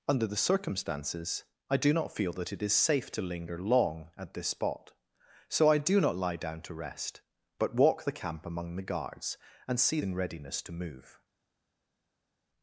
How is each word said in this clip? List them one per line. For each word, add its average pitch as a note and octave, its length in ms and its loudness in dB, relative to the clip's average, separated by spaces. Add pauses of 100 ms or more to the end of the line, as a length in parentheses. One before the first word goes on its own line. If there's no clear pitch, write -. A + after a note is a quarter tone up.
Under A#2+ 200 2
the G2+ 80 -4
circumstances F2 1080 -2 (260)
I C3+ 80 2
do C#3+ 160 4
not E3 180 0
feel F2+ 220 0
that F2+ 180 -4
it F#2 100 -6
is G#2 120 0
safe - 380 2
to - 100 -2
linger E2+ 400 -4
long F2+ 560 2
at F#2+ 160 -10
this F2 140 -4
spot; - 460 -4 (540)
so D3+ 220 6
I D3+ 80 6
do F#3 240 4
not B2 140 2
lie F2+ 200 0
down E2 280 -4
to - 100 -10
rest, - 480 -8 (380)
but A2 160 0
walk C#3 280 6
the - 80 0
camp D#2+ 340 -6
among E2+ 300 -4
the F#2 60 -4
guards F2 560 -4 (300)
and B2 120 0
see D#3 240 2
in F#2 120 -2
readiness E2+ 480 -2
to - 80 -10
move. E2+ 480 -8 (1400)